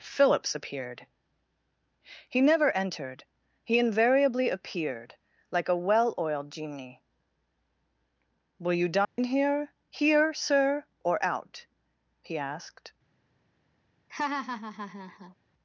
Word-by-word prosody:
Phillips 280 - +3
appeared. 135 -4 -9 1.2
He 255 - +1
never 300 +1 +5
entered; 150 -9 -5 0.4
he 230 - +3
invariably 245 +3 +4
appeared, 150 -10 -6 0.4
like 175 0 -1
a 180 - +3
well 215 +6 +2
oiled 150 -4 -3
genie. 145 -5 -11 1.5
"Will 175 0 -2
you 175 0 +1
dine 200 +7 0
here 285 +3 0 0.2
here, 305 +1 +4
sir, 285 -1 +1 0.2
or - - 0
out?" - - -4 0.6
he - - -8
asked. - - -9
205 Hz, 90 wpm, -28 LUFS, -, 1.5 s, never